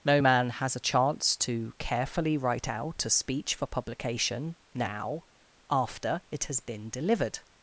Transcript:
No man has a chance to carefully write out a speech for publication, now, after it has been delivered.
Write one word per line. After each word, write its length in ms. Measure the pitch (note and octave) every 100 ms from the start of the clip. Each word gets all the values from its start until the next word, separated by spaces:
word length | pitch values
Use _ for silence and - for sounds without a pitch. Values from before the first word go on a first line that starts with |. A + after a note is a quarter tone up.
No 160 | C#3+ C#3+
man 320 | C3+ B2+ B2
has 280 | - C3+ -
a 40 |
chance 540 | - C3 C3+ D#3 - -
to 360 | - A#2 A2+ -
carefully 580 | - A#2+ C3+ - D#3+ D3+
write 320 | B2+ A#2+ -
out 360 | A#2 C#3+ -
a 40 | A#2+
speech 460 | - - C3+ -
for 120 | - C3+
publication, 880 | B2+ A#2+ A2 B2 A#2 - A2+ D#3+ E3 _
now, 520 | B2+ A2+ G#2 G#2+ D#3 - _ _ _ -
after 520 | C#3 A#2+ - A2+ E3+ _
it 140 | A#2
has 160 | - B2+
been 280 | - G#2+ A2
delivered. 520 | B2 E3+ A3 A#2 - - _